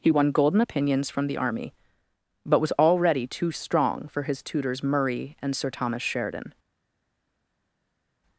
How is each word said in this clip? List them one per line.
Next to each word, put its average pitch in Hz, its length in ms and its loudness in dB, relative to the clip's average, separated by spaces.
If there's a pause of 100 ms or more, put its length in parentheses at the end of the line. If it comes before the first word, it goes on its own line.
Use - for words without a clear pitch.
He - 80 4
won 147 240 4
golden 147 300 4
opinions 143 500 0
from 143 180 -2
the 143 120 -4
army, 117 340 -4 (720)
but 143 160 4
was 156 120 -2
already 160 520 4
too 170 260 -4
strong 151 560 0
for - 160 -6
his 139 200 -6
tutors 135 400 -4
Murray 135 580 -2
and 139 160 -4
Sir 135 140 -4
Thomas 120 320 -4
Sheridan. - 500 -6 (1900)